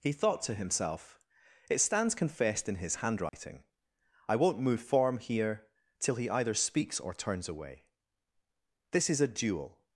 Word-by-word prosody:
He 145 - +1
thought 150 +9 +1
to - - -2
himself - - -3 0.5
(it 455 - +2
stands 225 - +4
confessed 155 - 0
in 100 - -3
his 85 +5 -3
handwriting), 100 -8 -5 0.6
"I - - +2
won't 175 -2 +3
move 125 -3 +1
form 130 +1 +3
here 110 -1 -2 0.3
till 135 - +1
he 120 0 -3
either 120 -3 0
speaks 150 +7 +1
or 90 - -8
turns 95 -2 -4
away. 75 -6 -11 1.1
This 175 -1 +3
is 145 -2 +2
a 145 - +6
duel." 110 -4 -4
120 Hz, 155 wpm, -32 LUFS, 105-150 Hz, 1.1 s, a